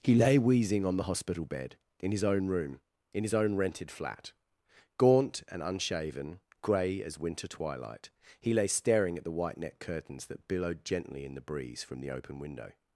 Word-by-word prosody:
He 125 - +7
lay 135 +4 +9
wheezing 115 -5 +4
on 95 -1 +1
the 100 - -1
hospital 90 -2 -2
bed, 65 -3 -8 0.2
in 95 - -2
his 105 0 -1
own 100 -2 +3
room, 75 -8 -2 0.3
in 100 - -2
his 110 +1 0
own 110 -1 +3
rented 95 -3 -2
flat. - - -9 0.6
Gaunt 130 +1 +6
and - - -9
unshaven, 80 -3 -3 0.2
gray 95 -2 +1
as 80 -1 -9
winter 85 0 -5
twilight, 65 -5 -8 0.3
he 115 - 0
lay 115 -3 +4
staring 100 -4 +3
at - - -19
the 85 0 -5
white 85 -1 -3
net - - -8
curtains 65 -3 -8
that - - -14
billowed 85 -5 -3
gently 70 - -4
in 70 0 -11
the 65 -3 -13
breeze 65 -5 -6
from 65 - -11
the 70 +1 -8
open 65 +1 -9
window. 70 0 -11
90 Hz, 190 wpm, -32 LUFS, 75-100 Hz, 0.6 s, lay